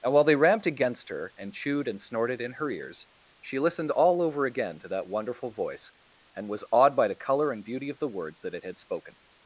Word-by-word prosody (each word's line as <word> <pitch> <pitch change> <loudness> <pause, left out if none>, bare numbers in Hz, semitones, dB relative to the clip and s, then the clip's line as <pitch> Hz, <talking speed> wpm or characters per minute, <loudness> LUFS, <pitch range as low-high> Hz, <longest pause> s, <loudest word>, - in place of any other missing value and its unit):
And 125 +3 +1
while 145 +1 +9
they 155 0 +7
ramped 165 +9 +6
against 125 -6 0
her - - -7
and 100 +1 -11
chewed 145 0 -2
and 100 - -4
snorted 120 +2 -1
in 120 +1 -5
her 150 +3 -4
ears, - - -6 0.3
she 135 - -5
listened 170 +1 +1
all 175 0 +5
over 150 -4 +1
again 90 -11 -3
to - - -15
that 95 0 -4
wonderful 120 +4 -5
voice 110 - -6 0.4
and 100 +2 -9
was 105 -1 -5
awed - - +8
by - - +5
the - - -4
colour 140 +2 +1
and 105 -3 -9
beauty 130 +5 -6
of 145 - -8
the 150 - -1
words - - -8
that 460 -1 -7
it 455 - -10
had - - -10
spoken. - - -8
135 Hz, 235 wpm, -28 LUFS, 115-155 Hz, 0.4 s, while